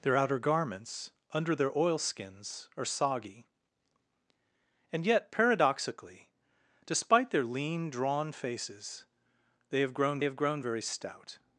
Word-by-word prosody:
Their 135 -1 +3
outer 135 0 +3
garments, 145 - -1 0.2
under 160 +2 0
their 140 -2 0
oilskins, 110 - -2
are - - -5
soggy. 120 -5 -2 1.5
And 165 +1 -3
yet, 215 -2 +3
paradoxically, 230 +2 +2 0.6
despite 235 +2 +4
their 135 - +3
lean, 155 +7 -3
drawn 140 +4 -1
faces, 120 -7 -7 0.7
they 135 - +2
have 135 -2 +1
grown 140 +1 +1
have 140 -2 0
grown 145 +1 0
very 115 -2 -3
stout. - - -7
140 Hz, 120 wpm, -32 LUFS, 125-160 Hz, 1.5 s, despite